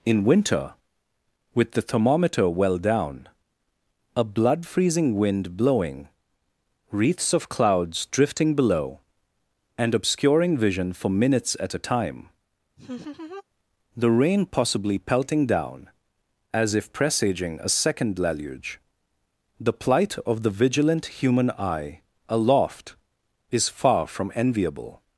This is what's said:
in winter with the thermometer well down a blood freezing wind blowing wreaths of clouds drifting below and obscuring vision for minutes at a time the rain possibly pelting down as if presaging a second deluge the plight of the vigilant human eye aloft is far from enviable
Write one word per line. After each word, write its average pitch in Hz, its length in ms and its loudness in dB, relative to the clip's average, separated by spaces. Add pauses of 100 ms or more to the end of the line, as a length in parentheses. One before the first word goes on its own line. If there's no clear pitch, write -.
in 107 220 4
winter 110 480 2 (800)
with 117 200 0
the 120 80 2
thermometer 123 680 2
well 92 300 0
down 85 500 -4 (880)
a 120 80 0
blood 113 420 0
freezing 165 500 0
wind 98 400 0
blowing 90 520 -2 (800)
wreaths 113 440 0
of - 160 -2
clouds 92 580 0
drifting 147 480 0
below 82 460 0 (760)
and 117 160 0
obscuring 147 640 0
vision 95 360 0
for 98 180 -4
minutes 117 480 0
at - 160 -6
a - 40 -6
time 82 500 -4 (1700)
the 117 140 2
rain 170 360 2
possibly 101 520 -2
pelting 135 480 0
down 69 440 -4 (640)
as 110 220 0
if - 160 -2
presaging 90 680 -2
a 98 100 -6
second 127 460 -2
deluge 73 680 -6 (800)
the 113 140 0
plight 156 460 0
of 113 260 -2
the 110 60 4
vigilant 147 560 2
human 127 440 2
eye 80 520 -6 (260)
aloft 113 680 2 (560)
is 120 180 0
far 101 380 2
from 95 300 -6
enviable 87 680 -2 (140)